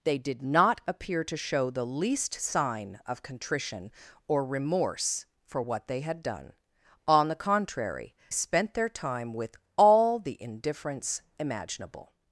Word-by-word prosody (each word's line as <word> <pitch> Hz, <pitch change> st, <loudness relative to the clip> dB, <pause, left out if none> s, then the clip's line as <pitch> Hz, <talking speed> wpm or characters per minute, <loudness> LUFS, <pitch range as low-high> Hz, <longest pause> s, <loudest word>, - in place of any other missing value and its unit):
They 150 Hz, -3 st, +2 dB
did 135 Hz, -1 st, -6 dB
not 170 Hz, -, +5 dB
appear 180 Hz, -2 st, -3 dB
to 160 Hz, 0 st, -6 dB
show 140 Hz, -4 st, 0 dB
the 130 Hz, -1 st, -3 dB
least 185 Hz, -, -1 dB
sign 110 Hz, -8 st, -2 dB
of 125 Hz, 0 st, -7 dB
contrition 125 Hz, -4 st, -5 dB, 0.4 s
or 140 Hz, -2 st, +2 dB
remorse 140 Hz, +7 st, 0 dB, 0.2 s
for -, -, -4 dB
what -, -, -4 dB
they 130 Hz, -1 st, -3 dB
had 165 Hz, +3 st, -5 dB
done; -, -, -7 dB, 0.5 s
on 155 Hz, -1 st, +7 dB
the 160 Hz, -, -2 dB
contrary 200 Hz, +3 st, -1 dB
spent 185 Hz, +5 st, +1 dB
their 230 Hz, -1 st, 0 dB
time 120 Hz, -, -5 dB
with 115 Hz, 0 st, -7 dB, 0.2 s
all 220 Hz, +3 st, +9 dB
the 210 Hz, -, -7 dB
indifference 130 Hz, +4 st, -4 dB, 0.2 s
imaginable. -, -, -7 dB
150 Hz, 140 wpm, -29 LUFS, 125-180 Hz, 0.5 s, all